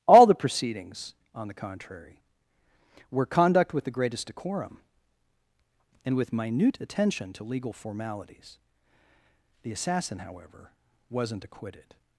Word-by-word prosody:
All 245 Hz, -, +14 dB
the 200 Hz, -4 st, +6 dB
proceedings, 115 Hz, -8 st, -5 dB, 0.2 s
on 110 Hz, -2 st, -10 dB
the 100 Hz, -, -12 dB
contrary, 95 Hz, -2 st, -14 dB, 0.9 s
were 130 Hz, +1 st, -1 dB
conduct 175 Hz, +4 st, +4 dB
with 140 Hz, -3 st, -3 dB
the 130 Hz, -, -5 dB
greatest 125 Hz, -1 st, -3 dB
decorum, 185 Hz, 0 st, -8 dB, 1.3 s
and 130 Hz, -, -1 dB
with 125 Hz, -2 st, -2 dB
minute 115 Hz, -, 0 dB
attention 200 Hz, -, -2 dB
to 100 Hz, -, -14 dB
legal 125 Hz, 0 st, -7 dB
formalities. 105 Hz, -1 st, -12 dB, 1.1 s
The 115 Hz, -, -9 dB
assassin, 180 Hz, -, -4 dB
however, 90 Hz, -4 st, -18 dB, 0.4 s
wasn't 115 Hz, -5 st, -5 dB
acquitted. -, -, -17 dB
120 Hz, 120 wpm, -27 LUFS, 105-160 Hz, 1.3 s, All